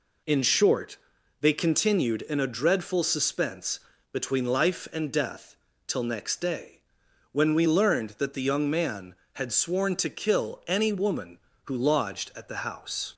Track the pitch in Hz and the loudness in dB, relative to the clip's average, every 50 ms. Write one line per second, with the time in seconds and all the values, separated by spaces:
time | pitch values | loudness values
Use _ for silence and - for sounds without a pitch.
0 | _ _ _ _ _ 156 151 139 127 - - - 208 190 139 98 90 - - _ | _ _ _ _ _ 0 0 2 2 2 4 6 6 6 6 4 0 -10 -16 _
1 | _ _ _ _ _ _ _ _ 143 151 147 - - 165 160 - - 214 208 190 | _ _ _ _ _ _ _ _ 2 2 2 4 2 2 2 2 2 2 2 2
2 | 135 117 113 107 - - 151 143 135 127 113 - 131 170 185 190 165 - 185 180 | 2 2 0 -2 -2 -4 -2 -2 -2 -2 -4 0 2 2 2 2 0 -2 -2 -2
3 | 160 - - 156 - - - - 160 120 95 92 - - - - _ _ _ _ | 0 0 -2 -2 -2 -4 -2 -2 -4 -4 -4 -8 -8 -8 -8 -8 _ _ _ _
4 | _ _ - 131 - - 135 131 123 123 127 131 151 185 180 - - - - 160 | _ _ -8 -8 -4 0 0 0 2 0 2 2 2 2 0 -2 -12 -8 -6 -6
5 | 160 139 120 147 131 113 - - - - - _ _ _ _ _ _ - - 135 | -4 -2 0 -2 -2 -2 -6 -12 -18 -20 -20 _ _ _ _ _ _ -6 -4 -2
6 | 120 120 117 107 - - - - 175 180 165 113 - - - _ _ _ _ _ | -2 -2 -4 -4 -6 -8 -6 -4 -4 -4 -4 -4 -8 -14 -20 _ _ _ _ _
7 | _ _ _ _ _ _ - 139 156 156 156 160 165 160 156 185 220 208 165 127 | _ _ _ _ _ _ 0 2 2 4 4 4 4 4 4 4 4 4 2 0
8 | 110 104 104 - 139 135 - 139 131 135 139 143 147 143 151 165 170 135 107 98 | -2 -6 -4 -4 -4 -4 -2 -2 0 0 2 2 0 0 0 0 0 -2 -4 -6
9 | 92 92 92 _ _ _ _ - 170 120 110 - - 165 175 185 196 196 185 - | -10 -14 -18 _ _ _ _ -6 -4 -2 0 -2 0 0 0 0 0 0 0 -2
10 | - 147 - - - 214 202 156 113 104 - - _ - 180 208 220 220 208 180 | -4 -6 -6 -4 0 2 2 2 2 -2 -8 -10 _ -2 0 2 2 0 2 0
11 | 196 208 170 120 90 85 87 _ _ _ _ _ _ - 135 120 127 143 151 143 | 0 0 0 -2 -6 -10 -16 _ _ _ _ _ _ -6 -4 2 2 4 4 4
12 | 113 98 92 - - - - 120 - - 110 101 - 120 90 - - - - - | 0 -2 -6 -10 -10 -10 -12 -16 -12 -10 -10 -6 -6 -6 -8 -8 -10 -10 -8 -8
13 | - - - | -8 -10 -10